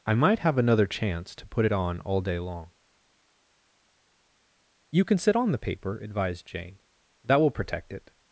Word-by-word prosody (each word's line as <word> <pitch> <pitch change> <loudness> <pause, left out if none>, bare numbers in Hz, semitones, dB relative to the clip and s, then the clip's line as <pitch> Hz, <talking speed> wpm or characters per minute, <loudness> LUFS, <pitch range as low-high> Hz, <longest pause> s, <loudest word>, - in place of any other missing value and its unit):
I 110 - +2
might 195 - +4
have 160 -5 +1
another 115 -4 +5
chance 95 -3 -4
to - - -17
put 110 +2 0
it 110 - +3
on 90 -3 -1
all 95 -1 -1
day 90 -2 -3
long!" 85 -1 -9 2.2
"You 180 +5 +4
can 210 0 +3
sit 205 +5 +3
on 235 -4 +2
the - - 0
paper," 100 +3 -6
advised 95 -4 -5
Jane. 90 +2 -11 0.4
"That 135 +4 +5
will 155 -1 +5
protect - - -7
it. - - -14
105 Hz, 175 wpm, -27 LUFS, 90-140 Hz, 2.2 s, another